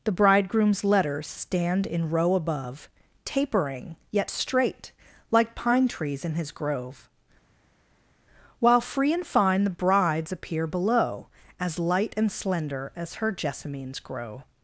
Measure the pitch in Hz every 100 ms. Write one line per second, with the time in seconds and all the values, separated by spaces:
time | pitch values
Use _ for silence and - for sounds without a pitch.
0 | - 185 202 196 190 220 208 202 196 202
1 | 156 143 - - - 180 175 185 190 170
2 | 160 160 175 185 160 147 127 135 - _
3 | _ _ - 269 285 208 143 135 - 165
4 | _ 208 196 - - 254 240 - - _
5 | - - _ 226 233 - 240 254 254 -
6 | 151 139 165 156 151 - 147 139 127 -
7 | - _ _ _ _ _ _ _ _ _
8 | _ _ _ - - _ 233 240 - -
9 | 277 339 339 247 190 190 202 175 180 196
10 | 175 156 160 175 - 160 160 180 190 240
11 | 135 104 - _ - _ 180 165 170 185
12 | 226 - 220 - 196 175 151 135 135 -
13 | 170 - 220 185 151 - 147 139 131 135
14 | - 131 117 110 - _